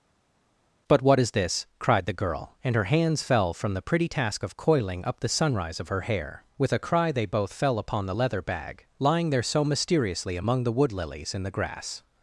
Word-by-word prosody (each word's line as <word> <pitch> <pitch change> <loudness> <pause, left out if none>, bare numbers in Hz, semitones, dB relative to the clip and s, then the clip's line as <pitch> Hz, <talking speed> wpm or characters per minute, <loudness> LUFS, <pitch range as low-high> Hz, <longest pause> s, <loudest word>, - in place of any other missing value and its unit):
"But - - +7
what 135 0 +7
is 125 -5 +3
this?" 100 -6 0
cried - - +3
the - - -5
girl, - - -4
and 125 -2 0
her 110 - +4
hands 160 +2 +2
fell 105 -10 +3
from 105 -3 -4
the 95 - -4
pretty 170 0 +1
task 105 -10 -2
of 95 -1 -7
coiling 100 - +1
up 125 - -5
the 120 - -2
sunrise 115 - 0
of - - -8
her - - -2
hair. - - -4 0.2
With 130 -2 +2
a 120 - +2
cry 170 -2 +2
they 120 -6 -1
both 105 -3 -2
fell 135 -7 0
upon 100 0 -4
the 95 - -4
leather 115 -5 0
bag, - - -7
lying 160 +4 +3
there 130 -5 +2
so 150 +6 +2
mysteriously 120 - 0
among 120 +7 0
the 120 -1 -1
wood 145 -3 +3
lilies 85 -8 -7
in 95 -2 -5
the 95 - -6
grass. - - -5
120 Hz, 215 wpm, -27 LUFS, 100-145 Hz, 0.2 s, But